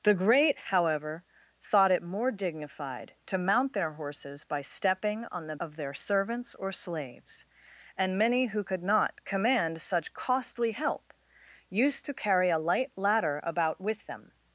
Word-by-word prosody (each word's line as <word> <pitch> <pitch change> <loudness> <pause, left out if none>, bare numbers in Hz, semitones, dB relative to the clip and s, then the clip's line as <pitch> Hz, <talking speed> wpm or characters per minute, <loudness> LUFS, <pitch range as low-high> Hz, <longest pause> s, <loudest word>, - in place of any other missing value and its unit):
The 210 -1 +6
great, 255 - +5
however, 160 -3 -1 0.4
thought 195 -2 +4
it 180 - +3
more 200 +9 -2
dignified 150 - -6
to 190 - 0
mount 225 +9 +2
their 160 - -1
horses 145 -1 -6
by 145 -1 -3
stepping 205 +9 0
on 180 -7 -7
the 155 0 -6
of 160 -3 -7
their 145 -3 -6
servants 200 - +1
or 195 - -5
slaves, 160 -8 -1 0.5
and 185 0 0
many 240 +5 +3
who 210 -2 -3
could 190 -2 -5
not 210 +3 +1
command 195 -6 +1
such 175 -4 +3
costly 250 -2 0
help 265 +8 -4 0.5
used 265 +8 +3
to 285 - -3
carry 185 -7 +2
a 165 - +2
light 175 - 0
ladder 200 -7 +1
about 165 +1 -1
with 215 +2 -3
them. - - -12
190 Hz, 155 wpm, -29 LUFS, 160-220 Hz, 0.5 s, The